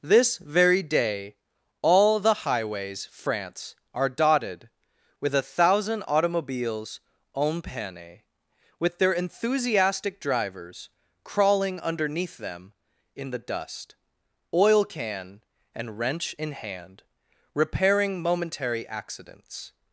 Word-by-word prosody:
This 235 - +6
very 180 +5 +5
day 105 - -1 0.5
all 205 +5 +6
the 220 +2 +5
highways 105 - -3
France - - -6 0.2
are 135 +2 +1
dotted 150 - +1 0.5
with 145 -1 -1
a 135 - +3
thousand 195 +9 +2
automobiles 135 -9 -1 0.4
en 150 +4 0
panne, 90 - -10 0.6
with 175 +1 -1
their 185 +1 +4
enthusiastic 195 0 0
drivers 95 - -4 0.3
crawling 195 -2 +2
underneath 165 +1 -3
them 90 +3 -10 0.4
in 135 -1 -8
the 125 - -4
dust, 115 - -8 0.6
oil 205 +4 +6
can 100 - -8 0.3
and 115 -2 -8
wrench 135 +8 -2
in 155 0 -5
hand, 95 -6 -11 0.5
repairing 190 +4 +2
momentary 165 -9 -2
accidents. - - -11
155 Hz, 100 wpm, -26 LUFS, 115-190 Hz, 0.6 s, This